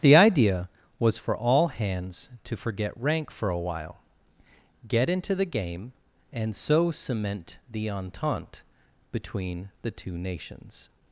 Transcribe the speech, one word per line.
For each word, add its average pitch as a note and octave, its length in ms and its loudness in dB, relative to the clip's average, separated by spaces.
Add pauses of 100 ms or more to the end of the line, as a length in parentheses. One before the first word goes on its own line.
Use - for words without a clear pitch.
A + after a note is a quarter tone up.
The C#3+ 140 10
idea B2 520 6 (320)
was A2+ 180 4
for G#2 200 -4
all C3+ 300 4
hands F#2 640 -4 (160)
to G#2+ 120 -6
forget G#2 380 -4
rank D3+ 340 -4
for G#2 200 -2
a F2 100 0
while, E2 420 -6 (840)
get A#2+ 220 2
into F#3 260 0
the F#3+ 100 0
game, G2 460 -6 (400)
and A2 240 -2
so E3 360 2
cement G#2 680 -4 (120)
the G#2+ 200 -4
entente G2 720 -6 (500)
between F#2 580 -6 (120)
the A#2 80 -4
two F2+ 260 -8
nations. - 760 -8 (220)